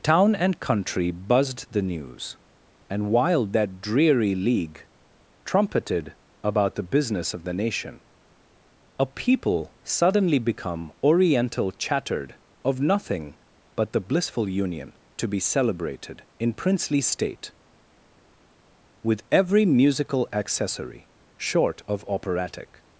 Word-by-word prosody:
Town 185 +8 +6
and 185 -2 +1
country 90 -4 -1
buzzed 125 +11 0
the 105 -2 +1
news; 80 -9 -7 0.5
and 105 +1 -2
while 125 +3 +4
that 100 -2 -1
dreary 115 -1 +3
League 95 -6 -1 0.6
trumpeted - - 0 0.3
about 105 -2 +1
the 90 - -6
business 110 - 0
of 85 - -11
the 90 0 -5
nation, 105 +4 -3 1.0
a 135 - +3
people 250 - 0
suddenly 180 -4 +3
become 90 -9 -4
Oriental 145 - +4
chattered - - -3 0.3
of 135 0 0
nothing 140 - -1 0.4
but - - -1
the - - +1
blissful 115 - -1
union 90 -7 -4 0.2
to - - -2
be 100 0 -2
celebrated 90 - -1 0.2
in 115 +1 0
princely 150 - 0
state, 120 - -1 1.5
with 110 -1 0
every 195 +3 +5
musical 140 -4 +3
accessory, 105 -1 -3 0.3
short - - 0
of 105 0 -4
Operatic. 90 -2 -5
115 Hz, 110 wpm, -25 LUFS, 95-145 Hz, 1.5 s, Town